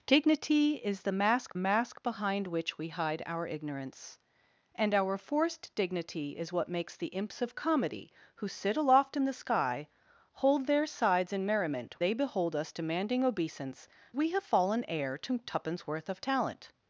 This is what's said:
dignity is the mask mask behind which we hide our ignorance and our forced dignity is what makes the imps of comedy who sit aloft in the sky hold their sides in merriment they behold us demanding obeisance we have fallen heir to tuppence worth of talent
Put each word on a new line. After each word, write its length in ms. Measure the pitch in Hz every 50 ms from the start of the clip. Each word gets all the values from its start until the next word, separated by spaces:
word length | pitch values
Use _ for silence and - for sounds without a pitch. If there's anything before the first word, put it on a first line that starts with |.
| _
dignity 680 | - 262 302 - 311 311 302 - - 302 302 294 294 302
is 280 | - - 202 196 196 -
the 80 | 202
mask 460 | 190 190 202 214 233 262 - - -
mask 480 | 180 185 190 202 226 240 - - -
behind 440 | - 247 214 208 208 196 196 202 196
which 320 | 185 170 165 165 - - -
we 100 | 156 165
hide 320 | 156 175 165 156 156 160 -
our 200 | - 170 165 170
ignorance 720 | - 151 151 151 147 143 139 135 131 - - - - - _ _ _ _ _ _ _ _ _ _ _ _
and 200 | - 220 214 202
our 220 | 202 190 190 196
forced 580 | 190 - - 294 294 320 339 - - - - _
dignity 640 | - 190 175 180 175 165 - - 165 147 143 -
is 160 | - 170 156
what 160 | 175 175 - -
makes 260 | 175 175 170 - -
the 120 | - 170
imps 340 | - - 190 208 202 - -
of 160 | 247 233 -
comedy 540 | - - 320 320 277 196 151 110 101 - - _ - - _ _
who 100 | - 214
sit 300 | 190 - - - 196 226
aloft 400 | 302 302 269 254 269 277 - -
in 80 | 285 269
the 100 | 269 262
sky 520 | - - - 233 180 143 127 123 131 151 _ _ _ _ _ _ _ _ _ _
hold 320 | - - 269 285 294 262
their 200 | 294 285 294 302
sides 460 | - - - 240 202 180 180 185 180
in 120 | 202 196 190
merriment 520 | 202 214 214 185 156 143 123 117 - - -
they 140 | 175 185
behold 420 | 226 226 285 254 - 196 175 170 160
us 160 | 147 160 -
demanding 540 | - - 165 160 160 175 196 208 247 254 262
obeisance 640 | 254 214 190 165 160 - - 139 135 127 - - _ _ - - - -
we 160 | 254 311 330
have 140 | 349 392 -
fallen 400 | - - 196 180 190 214 240 -
heir 320 | - 165 156 139 135 131 151
to 200 | - - 254 233
tuppence 480 | _ - - 160 - 160 170 175 -
worth 220 | - 151 160 - -
of 120 | 185 -
talent 500 | - 269 269 262 208 131 - _ - - _ _ _